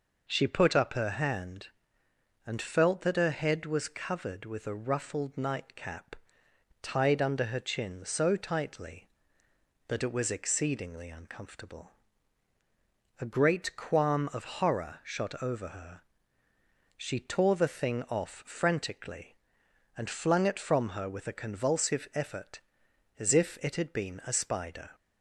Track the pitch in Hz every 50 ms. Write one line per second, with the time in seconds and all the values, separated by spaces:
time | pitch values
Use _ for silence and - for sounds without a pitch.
0 | _ _ _ _ _ - - - 143 - - - 185 160 - 147 120 - - 127
1 | 113 104 101 120 151 143 123 95 90 90 92 101 - - _ _ _ _ _ _
2 | _ _ _ _ _ _ _ _ _ - 113 113 - - - 165 160 175 190 185
3 | - 180 175 175 175 160 139 - 160 156 156 160 - 156 156 151 - - - -
4 | - - 185 165 - 110 90 98 - 110 110 107 - 107 104 104 110 127 139 143
5 | - - - 151 143 135 - 139 131 135 135 131 - - _ - - 95 82 82
6 | - _ - - - _ _ _ _ _ _ _ _ _ _ _ - - - 135
7 | 131 139 147 139 139 139 139 131 123 110 120 127 - - - - 113 95 90 92
8 | 92 - - - 156 175 202 185 - - 170 160 147 - - - 90 82 87 90
9 | - _ _ _ _ _ _ _ _ _ _ _ _ _ _ _ _ - 117 117
10 | 131 123 117 123 120 110 104 - - - - - 151 151 139 113 98 87 82 82
11 | 87 87 82 80 85 - - - 101 - - - - - 85 80 85 - _ _
12 | _ _ _ _ _ _ _ _ _ _ _ _ _ _ _ _ _ _ _ _
13 | _ _ _ - 127 117 - 127 143 156 180 180 - - - - - - - 156
14 | 151 151 147 147 143 143 - 113 - - - - 185 175 131 95 82 76 - -
15 | _ - - - 113 98 - - 131 127 123 107 98 82 - 95 87 82 90 92
16 | _ _ _ _ _ _ _ _ _ _ _ _ _ _ _ _ _ _ _ -
17 | - - 135 117 - - - - 185 196 196 170 175 147 - - - 123 120 120
18 | 127 - 120 104 90 - - - - - - - - 170 175 151 - - - _
19 | - - 87 85 85 - _ _ _ _ _ _ _ _ _ _ _ _ _ -
20 | 117 - - - - 160 170 180 190 196 196 - - - 165 135 120 107 90 104
21 | 95 98 98 98 - 117 104 - - 110 101 98 123 135 160 156 - - 151 135
22 | - - - 147 143 - - 98 - - - - _ _ _ _ _ _ _ _
23 | _ _ _ - 120 104 139 160 175 - - - - - - - 165 147 _ 117
24 | 101 92 90 95 - - 123 - - _ 117 95 87 82 82 85 82 - - _
25 | _ _ _ _